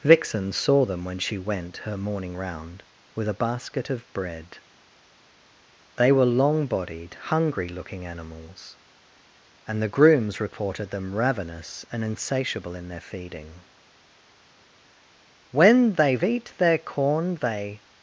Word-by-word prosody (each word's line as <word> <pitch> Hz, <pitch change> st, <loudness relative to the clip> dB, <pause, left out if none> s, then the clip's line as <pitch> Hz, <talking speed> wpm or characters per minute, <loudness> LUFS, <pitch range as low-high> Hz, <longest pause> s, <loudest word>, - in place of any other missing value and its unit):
Vixen 110 Hz, -11 st, +5 dB
saw 140 Hz, +5 st, +4 dB
them 90 Hz, -5 st, -6 dB
when 90 Hz, 0 st, -7 dB
she 100 Hz, +3 st, -2 dB
went 95 Hz, -3 st, -6 dB
her 105 Hz, -2 st, -5 dB
morning 95 Hz, -3 st, -6 dB
round 90 Hz, -1 st, -9 dB, 0.3 s
with 110 Hz, -1 st, -3 dB
a 105 Hz, -, 0 dB
basket 120 Hz, +7 st, -4 dB
of 120 Hz, -3 st, -6 dB
bread. 85 Hz, -3 st, -8 dB, 1.4 s
They 125 Hz, +3 st, +6 dB
were 135 Hz, -2 st, +5 dB
long 140 Hz, +5 st, +3 dB
bodied, 85 Hz, -5 st, -6 dB
hungry 155 Hz, -, 0 dB
looking 90 Hz, +1 st, -10 dB
animals; 80 Hz, 0 st, -14 dB, 0.9 s
and 110 Hz, 0 st, -3 dB
the 110 Hz, -, -1 dB
grooms 135 Hz, -5 st, +5 dB
reported 100 Hz, -2 st, -5 dB
them 95 Hz, -1 st, -6 dB
ravenous 100 Hz, -9 st, -3 dB
and 115 Hz, -2 st, -4 dB
insatiable 110 Hz, -5 st, -3 dB
in 90 Hz, 0 st, -11 dB
their 85 Hz, -1 st, -10 dB
feeding. 90 Hz, -4 st, -12 dB, 2.0 s
"When 215 Hz, -, +7 dB
they've 145 Hz, -2 st, +3 dB
eat 235 Hz, +5 st, -1 dB
their 170 Hz, -2 st, +5 dB
corn 155 Hz, +6 st, -1 dB
they 105 Hz, -7 st, -4 dB
105 Hz, 125 wpm, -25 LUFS, 90-135 Hz, 2.0 s, When